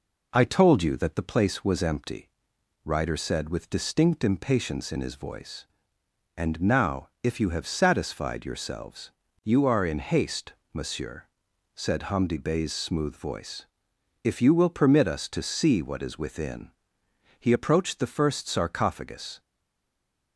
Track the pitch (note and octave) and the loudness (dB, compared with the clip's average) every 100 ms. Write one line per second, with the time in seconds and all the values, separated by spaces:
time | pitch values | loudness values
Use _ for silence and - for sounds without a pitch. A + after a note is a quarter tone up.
0 | _ _ _ B2 B2 - F#3 B2 E2 C2 | _ _ _ 2 4 6 8 8 4 0
1 | E2 - - B2 G2 - G2 F2+ E2+ D2 | -2 -2 -2 2 2 2 -2 0 0 -2
2 | - G#1+ _ _ _ _ _ _ D#2 D#2 | -6 -12 _ _ _ _ _ _ -4 -2
3 | D#2+ D#2 - E2 D2+ E2 - F#2+ - - | 0 -4 -2 -2 -2 -6 -4 -6 -2 2
4 | E3 E3 G#2+ F#2+ - B2+ - C#2 - C#2 | 2 4 0 -2 0 -2 0 -8 -6 -6
5 | C2 C2 C#2 A1+ - - - _ _ _ | -6 -8 -12 -12 -14 -18 -20 _ _ _
6 | _ _ _ - E2 D#2+ F#2+ C3 F#2 C2+ | _ _ _ -6 -4 0 2 2 2 -2
7 | - _ B2 - G2+ D#2+ - - F#3 C3+ | -12 _ -4 -2 -2 -2 -6 0 2 2
8 | - - C2+ A#1+ C2 A#1 - A1 G#1 - | -2 -6 -6 -6 -8 -10 -10 -12 -12 -16
9 | - _ _ _ A2 B2 C3+ A2 F2 D2+ | -20 _ _ _ 2 2 4 2 0 -2
10 | - D#3+ G2+ - - _ _ D#2 C#2+ - | 0 0 0 -6 -12 _ _ -8 -8 -8
11 | A#1+ C2+ _ _ _ _ _ - - D#2+ | -10 -12 _ _ _ _ _ -8 -4 -4
12 | - G2 F2+ D#2+ D#2+ D#2+ D#2 - - E2 | -2 0 0 -2 -2 -2 -2 -6 -4 -2
13 | D2+ - D#2 G#1 - - _ _ _ _ | -4 -6 -10 -10 -12 -16 _ _ _ _
14 | _ _ A#2 - A#2+ E3 F3 - C#3 D3 | _ _ -4 2 4 6 2 4 6 6
15 | G2+ D2 - D2+ - - E3+ G2+ C2 C2+ | 4 -2 -6 -6 -6 0 2 2 0 -6
16 | C2 - D2 - D2 A#1+ A1 _ _ _ | -8 -6 -8 -6 -8 -8 -14 _ _ _
17 | _ _ _ _ A#2+ A#2 - D#3+ F#3 - | _ _ _ _ 2 2 4 2 2 -6
18 | B2 - D3 - - - E2+ - G#2 - | -6 0 0 0 -6 -2 -2 0 -2 -2
19 | B1+ A1 - - _ _ _ _ _ _ | -14 -12 -14 -16 _ _ _ _ _ _
20 | _ _ _ | _ _ _